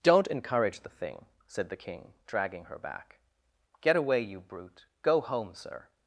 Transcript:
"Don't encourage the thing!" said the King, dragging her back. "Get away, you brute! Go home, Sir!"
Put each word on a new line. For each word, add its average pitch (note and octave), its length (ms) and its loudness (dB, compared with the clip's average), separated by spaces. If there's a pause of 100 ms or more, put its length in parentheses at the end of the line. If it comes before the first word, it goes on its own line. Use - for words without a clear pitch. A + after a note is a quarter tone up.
"Don't F#3 240 8
encourage A#2+ 520 0
the - 100 -16
thing!" C2 360 -10 (220)
said F2+ 220 -6
the F#2 80 -8
King, - 380 -14 (120)
dragging F#2+ 400 -4
her - 120 -14
back. - 420 -14 (640)
"Get D#3+ 140 4
away, C3+ 240 2
you G2 200 -8
brute! F2+ 460 -16 (160)
Go D#3 200 4
home, A2 320 -6
Sir!" - 340 -14 (180)